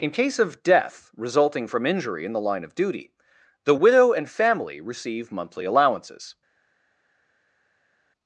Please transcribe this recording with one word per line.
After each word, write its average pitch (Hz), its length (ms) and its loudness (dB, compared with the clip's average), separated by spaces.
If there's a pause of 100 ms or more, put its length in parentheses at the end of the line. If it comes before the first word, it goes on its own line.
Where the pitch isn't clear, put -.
In 151 80 -4
case 247 300 -4
of 190 240 -4
death - 520 2
resulting 123 520 0
from 120 180 -4
injury 123 400 -4
in 110 80 -8
the 110 60 -4
line 101 240 -4
of 78 100 -18
duty, 170 380 -6 (540)
the 147 100 4
widow 240 400 6
and 151 160 -4
family 123 520 -2
receive 113 520 -10
monthly 87 320 -10
allowances. 113 720 0 (1900)